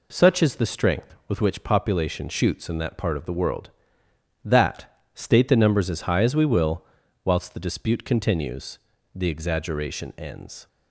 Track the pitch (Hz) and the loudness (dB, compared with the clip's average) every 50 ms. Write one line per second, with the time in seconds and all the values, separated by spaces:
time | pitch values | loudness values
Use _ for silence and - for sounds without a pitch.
0 | _ _ - - 175 185 - - 165 139 - - 120 - - - - 98 76 - | _ _ 2 6 6 6 6 4 0 0 2 0 -2 -2 -2 0 0 0 0 0
1 | - - - _ _ _ 101 - 107 98 - - _ - 113 98 - 110 98 87 | -6 -16 -20 _ _ _ -2 0 0 0 0 -2 _ 0 0 0 2 0 0 0
2 | 80 76 - - 78 76 - - 131 101 - - - - 85 80 80 - - - | 0 -2 -4 -6 -8 -8 -2 0 0 0 0 -2 -6 -6 -4 -4 -4 -6 -6 -4
3 | - 87 78 71 - - 87 87 90 78 58 50 - - _ _ _ _ _ _ | -4 -2 -2 -2 -4 -6 -2 0 0 0 -2 -4 -10 -16 _ _ _ _ _ _
4 | _ _ _ _ _ _ _ _ _ 104 117 127 101 73 - - - _ _ _ | _ _ _ _ _ _ _ _ _ 2 4 4 4 2 -2 -8 -20 _ _ _
5 | _ _ _ - - - - 117 127 - 135 113 110 107 104 104 90 92 85 80 | _ _ _ -18 0 4 4 4 6 6 4 6 6 4 4 2 0 0 -4 -6
6 | - - 87 90 110 123 139 156 156 147 120 87 80 78 82 82 _ _ _ _ | -2 -2 0 2 2 2 2 0 0 2 2 2 2 2 -2 -4 _ _ _ _
7 | _ _ _ _ _ 92 90 87 - - _ 90 87 90 - - _ 110 117 113 | _ _ _ _ _ 0 0 0 -2 -6 _ -8 -6 -6 -6 -4 _ -2 -2 -2
8 | - - 127 117 - 113 95 82 76 64 62 67 - - - _ _ _ _ _ | -2 -2 -2 0 2 0 0 0 -2 -4 -6 -8 -10 -14 -18 _ _ _ _ _
9 | _ _ _ 95 92 87 78 78 80 85 82 80 80 - 78 73 76 69 - - | _ _ _ -4 -2 -2 -2 -2 -4 -2 -2 -2 -2 -4 -4 -4 -4 -6 -6 -8
10 | - 67 - - 78 73 53 50 50 50 - - - _ _ _ _ _ | -10 -12 -10 -10 -12 -12 -10 -12 -14 -16 -18 -20 -20 _ _ _ _ _